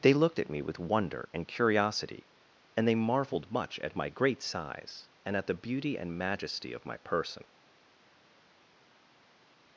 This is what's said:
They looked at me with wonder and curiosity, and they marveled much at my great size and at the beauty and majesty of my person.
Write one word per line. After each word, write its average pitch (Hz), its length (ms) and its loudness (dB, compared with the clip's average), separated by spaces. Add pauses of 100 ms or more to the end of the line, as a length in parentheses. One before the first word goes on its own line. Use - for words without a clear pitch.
They 135 120 10
looked 156 260 4
at - 100 -2
me 73 140 -4
with - 160 -4
wonder 85 520 0
and 82 160 -6
curiosity, 107 760 0 (500)
and 113 120 4
they 113 80 6
marveled 113 560 0
much 110 280 -4
at - 160 -6
my 73 140 -2
great 127 320 2
size - 680 -8 (160)
and 98 100 -2
at 98 100 0
the 92 80 0
beauty 131 440 -4
and 85 200 -6
majesty 92 540 -4
of 60 140 -10
my 58 120 -8
person. - 460 -2 (2250)